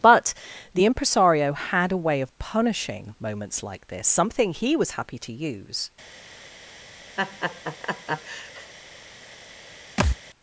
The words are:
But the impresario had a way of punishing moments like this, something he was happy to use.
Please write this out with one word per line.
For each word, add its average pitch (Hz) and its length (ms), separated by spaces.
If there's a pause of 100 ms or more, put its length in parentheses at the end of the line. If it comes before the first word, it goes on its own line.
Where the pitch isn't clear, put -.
But 226 320 (400)
the 180 120
impresario 175 680
had 180 380
a 185 60
way 160 240
of - 180
punishing 110 800
moments 104 440
like 101 240
this, 92 200
something 196 460
he 262 220
was 220 160
happy 117 280
to - 140
use. 113 580 (4000)